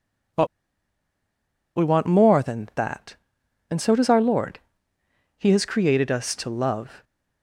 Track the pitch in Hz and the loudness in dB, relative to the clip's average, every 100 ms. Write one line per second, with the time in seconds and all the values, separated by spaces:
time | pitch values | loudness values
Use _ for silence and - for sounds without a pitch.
0 | _ _ _ - 156 _ _ _ _ _ | _ _ _ -4 -4 _ _ _ _ _
1 | _ _ _ _ _ _ _ - 156 160 | _ _ _ _ _ _ _ -4 0 0
2 | 175 185 220 165 131 117 104 - 110 - | 2 4 6 4 0 -8 -8 -6 -6 -8
3 | - - _ _ _ _ _ 170 - 226 | -16 -20 _ _ _ _ _ -4 0 0
4 | 247 226 226 175 - - _ _ _ _ | 2 2 2 -2 -4 -12 _ _ _ _
5 | _ _ _ _ 202 196 - 226 175 135 | _ _ _ _ 0 2 0 -2 2 2
6 | 135 123 - - 123 117 131 107 120 - | 0 -4 -6 -10 -8 -4 -4 -4 -10 -20
7 | _ _ _ _ | _ _ _ _